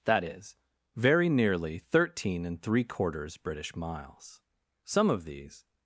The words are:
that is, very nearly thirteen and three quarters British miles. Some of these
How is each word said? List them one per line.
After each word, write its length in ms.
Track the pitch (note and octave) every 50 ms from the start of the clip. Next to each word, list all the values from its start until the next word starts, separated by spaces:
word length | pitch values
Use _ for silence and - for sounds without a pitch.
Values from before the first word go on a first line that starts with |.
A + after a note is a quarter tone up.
| _
that 180 | - A2 G2+ F2
is, 320 | D#2+ - F#2 G2+ - - _ _ _ _ _ _ _ _
very 340 | A#2 A2+ C3 D3+ E3+ F3 F3
nearly 480 | D3+ B2+ A2+ G#2 F#2 E2+ E2 D#2 D#2+
thirteen 680 | F2 _ _ - D#3+ F3 E3+ - - - G#2 F2+ E2+ E2+
and 140 | F2 E2+ E2
three 220 | - A2 A2 B2 A#2+
quarters 540 | - - - G2 F2 D#2 D#2 D2 D2+ -
British 380 | - _ F2 D#2 D2+ D2+ - -
miles. 680 | E2+ E2+ E2 E2 D2+ C2+ C2+ - - - - - _ _ _ _ _ _ _ _ _ _
Some 280 | - - G3+ G#3+ G3+
of 140 | B2+ F#2+ D#2+
these 380 | D#2 C#2+ C#2 C#2 C2+ - - _ _ _ _ _